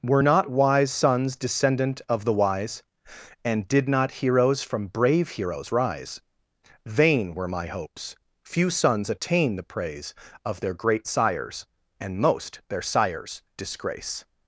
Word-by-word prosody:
Were 140 Hz, +3 st, +4 dB
not 145 Hz, +4 st, +5 dB
wise 135 Hz, +1 st, +4 dB
sons 130 Hz, -3 st, +2 dB
descendant 130 Hz, 0 st, 0 dB
of 115 Hz, -3 st, -1 dB
the 115 Hz, 0 st, +2 dB
wise, 105 Hz, +1 st, -1 dB, 0.6 s
And 110 Hz, -4 st, -1 dB
did 140 Hz, +4 st, +2 dB
not 130 Hz, -1 st, +2 dB
heroes 130 Hz, +1 st, +4 dB
from 105 Hz, -2 st, -5 dB
brave 125 Hz, -, +2 dB
heroes 90 Hz, -, -6 dB
rise, -, -, -2 dB, 0.6 s
Vain 115 Hz, -, +3 dB
were 90 Hz, 0 st, -5 dB
my 85 Hz, -2 st, -5 dB
hopes: -, -, -9 dB, 0.3 s
few 175 Hz, +1 st, +1 dB
sons 115 Hz, -11 st, +2 dB
attain 160 Hz, -, +1 dB
the 95 Hz, -, -8 dB
praise 75 Hz, -1 st, -8 dB, 0.3 s
Of -, -, -5 dB
their 95 Hz, -, -2 dB
great 110 Hz, +5 st, 0 dB
sires, -, -, -1 dB, 0.3 s
and 95 Hz, -1 st, -7 dB
most -, -, 0 dB
their -, -, -4 dB
sires -, -, -1 dB
disgrace. -, -, -6 dB
125 Hz, 140 wpm, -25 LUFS, 105-140 Hz, 0.6 s, not